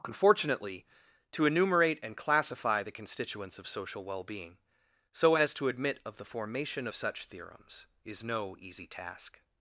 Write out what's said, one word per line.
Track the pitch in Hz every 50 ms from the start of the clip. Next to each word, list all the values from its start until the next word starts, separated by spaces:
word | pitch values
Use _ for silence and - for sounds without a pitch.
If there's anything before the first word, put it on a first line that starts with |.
| -
Unfortunately, | - 113 - 190 202 208 - - 151 131 - 104 101 95 87 - _ _ - _ _ _ _ _ _
to | - - 156
enumerate | 147 151 170 190 196 180 170 165 160 165 - -
and | 110 110
classify | - - - 147 151 147 - 139 - - 120 107 104
the | 101 104
constituents | - - 107 - - - 120 - - 104 98 92 - -
of | 92 -
social | - 107 95 - - 104 95
well | 98 98 95 90
being, | - 107 101 85 82 87 _ _ _ _ _ _ _ _ _ _ _
so | _ - - 160 165
as | 156 151 143 -
to | - 143 131
admit | 120 123 135 143 - - _
of | 120 104 -
the | 101
formation | - - 117 107 107 117 131 151 - - 143 123
of | 113 104
such | - - 107 - - -
theorems | _ - 90 85 87 85 - - _ - - - _ _ _ _
is | 110 107 95 110
no | 113 117 113 104 95 95 92
easy | 95 95 87 - 87
task. | _ - - 90 87 90 - - - - _ _ _ _ _